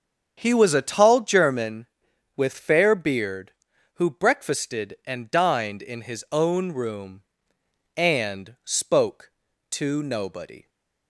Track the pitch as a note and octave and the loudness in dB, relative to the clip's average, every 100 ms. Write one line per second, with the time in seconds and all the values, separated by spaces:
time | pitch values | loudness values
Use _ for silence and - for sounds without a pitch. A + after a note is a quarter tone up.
0 | _ _ _ - A#3 A#3+ G3+ C#3+ - - | _ _ _ -4 0 4 4 4 -2 6
1 | G#3 B3 G#3+ F#3+ D3+ B2+ A2 A2 A#2+ _ | 6 6 4 4 4 2 -6 -8 -18 _
2 | _ _ _ - C3 - - D#3+ G#3 G#3 | _ _ _ -4 -4 -4 2 4 4 2
3 | D#3 B2+ G2+ F#2+ F#2+ _ _ _ _ _ | 0 -2 -4 -8 -16 _ _ _ _ _
4 | F3 - G#3+ C#4+ - C#3+ - A#2 G2+ - | -4 2 0 0 -4 -6 -4 -8 -8 -12
5 | - B2 A2+ E3 F3+ C3 G#2+ G2+ - A#2+ | -10 -10 -2 0 2 0 -4 -8 -12 -12
6 | A#2 A2+ - D3+ E3 F3+ F#3 C#3 A#2 G#2 | -10 -12 -4 0 0 0 -4 -4 -6 -6
7 | G2 F#2+ _ _ _ _ _ _ _ - | -12 -18 _ _ _ _ _ _ _ -2
8 | F3 C#3 G#2+ G2 F#2+ - - - - D#3 | 0 0 -2 -8 -14 -20 -6 -6 2 2
9 | A2 _ - _ _ _ _ - C#3+ D3 | 2 _ -20 _ _ _ _ -6 -4 -4
10 | D3 A#2 G2 F2 D#2+ A#1+ _ _ _ _ | -4 -6 -6 -10 -14 -18 _ _ _ _